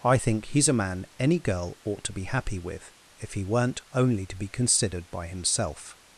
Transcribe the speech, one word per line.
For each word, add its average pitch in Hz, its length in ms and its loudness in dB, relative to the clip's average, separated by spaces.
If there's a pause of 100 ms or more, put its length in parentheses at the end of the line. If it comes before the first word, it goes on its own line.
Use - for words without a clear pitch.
I 127 140 6
think 110 320 2
he's 147 220 4
a 143 40 4
man 95 340 0 (120)
any 156 220 4
girl 90 420 -4
ought 104 220 -4
to 101 80 -6
be 98 100 -6
happy 110 360 -2
with, 85 340 -10 (240)
if - 160 -10
he 101 100 -4
weren't 120 400 0 (100)
only 127 340 2
to - 100 -12
be 104 100 -4
considered 98 640 0
by 87 160 -6
himself. 90 720 -4 (200)